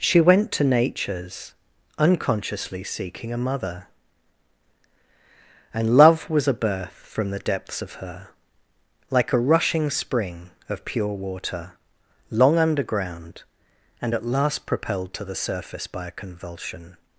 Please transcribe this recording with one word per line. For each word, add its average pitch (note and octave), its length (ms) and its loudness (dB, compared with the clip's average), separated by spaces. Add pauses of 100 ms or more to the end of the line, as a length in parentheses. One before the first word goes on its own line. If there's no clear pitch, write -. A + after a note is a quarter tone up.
She - 160 4
went F3+ 340 6
to - 100 0
natures, A#2 880 -2 (460)
unconsciously A2 840 0
seeking - 480 -8
a A#2+ 60 -4
mother. A#2+ 480 -4 (1900)
And A2+ 200 2
love D#3 320 8
was D3+ 200 2
a G#2+ 80 2
birth F#2+ 480 -4
from G2+ 260 -4
the G2 80 -4
depths - 460 -4
of F#2+ 180 -12
her, F#2 280 -12 (840)
like B2+ 200 2
a C3 60 4
rushing D3+ 540 2
spring F2+ 580 -4 (180)
of - 180 -6
pure G#2 280 -2
water, F#2 600 -6 (580)
long C3 260 6
underground, G2+ 840 -2 (580)
and A#2 140 0
at A2+ 100 -2
last C3+ 420 -2
propelled F#2+ 460 -4
to - 140 -10
the F#2 100 -8
surface - 500 -6
by F2+ 220 -8
a F2 40 -10
convulsion. F2 840 -12 (220)